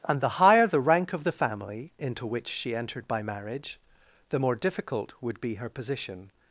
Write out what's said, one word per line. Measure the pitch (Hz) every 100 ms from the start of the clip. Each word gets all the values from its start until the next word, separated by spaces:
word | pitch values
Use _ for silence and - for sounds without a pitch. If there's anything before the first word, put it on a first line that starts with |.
And | - 143
the | 131 -
higher | 190 226
the | 226 156
rank | 131 170 180
of | 170
the | 151
family | - 131 104 98 107 151 _
into | 139 117
which | 120 117 -
she | - 123
entered | 113 120 127 -
by | 113
marriage, | 107 101 104 127 - - _ _ _ _ _
the | 139
more | 131
difficult | 117 185 196 - 113 - -
would | 120 -
be | 123
her | 101 117
position. | - 117 135 - 90 95 _ _